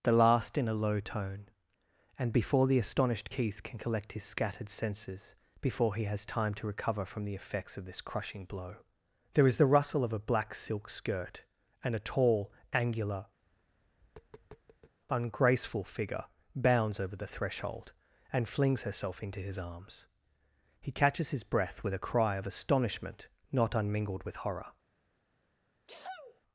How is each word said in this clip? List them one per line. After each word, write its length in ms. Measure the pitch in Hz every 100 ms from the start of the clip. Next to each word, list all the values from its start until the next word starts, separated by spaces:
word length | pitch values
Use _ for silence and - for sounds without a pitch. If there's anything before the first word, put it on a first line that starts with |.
The 80 | -
last 460 | 117 117 117 - -
in 100 | 117
a 60 |
low 260 | 110 107 107
tone. 500 | 101 107 98 98 101 _ _ _ _ _ _ -
And 160 | 120
before 320 | 117 - 135
the 140 | 131 131
astonished 500 | 107 - 127 110 -
Keith 380 | - 113 -
can 160 | - 107
collect 340 | 123 110 -
his 120 | 107
scattered 440 | - - 107 - 104
senses 680 | - 110 101 - 95 - - _ -
before 340 | 131 - 117 101
he 80 |
has 220 | 104 104 -
time 280 | - 107 101
to 120 | 107
recover 380 | 98 - 104 95
from 180 | 110
the 100 | 104
effects 440 | 98 - 101 - -
of 80 | 92
this 160 | -
crushing 420 | - 110 - 101 92
blow 300 | 98 90 - _ _ _ _ _
there 140 | - 135
is 100 | 113
the 80 | 135
rustle 380 | 143 143 147
of 100 | 117
a 60 | 110
black 340 | - 113 104
silk 340 | - - 104 -
skirt, 560 | - - 95 - - _ _ _ _
and 100 | 131
a 60 | 110
tall, 540 | - - 123 110 101 - -
angular, 540 | 127 120 113 104 98 101 _ _ _ _ _ _ _ _ - _ - _ - _ _ - _ _
ungraceful 720 | 127 120 - 127 127 - 110
figure 420 | 92 - 104 - - _ _
bounds 440 | 135 127 123 110 101
over 160 | 95
the 120 | 95 101
threshold 680 | - 98 - - - - _ _ _ _
and 160 | 135 113
flings 340 | - 139 131
herself 380 | 107 - 98 -
into 180 | 104 98
his 200 | 95 92
arms. 480 | 87 85 95 - - _ _ _ _ _ _ _
He 100 | -
catches 380 | - 143 - 156
his 140 | 127
breath 420 | - 113 92 -
with 100 | 101
a 140 | 95 -
cry 300 | 120 110 98
of 100 | 101
astonishment 800 | - - 135 117 - 87 - - _ _
not 240 | 131 110
unmingled 480 | 117 104 104 101 92
with 140 | - -
horror. 360 | 104 87 - _ _ _ _ _ _ _ _ _ _ _ - - 719 740 523 _ _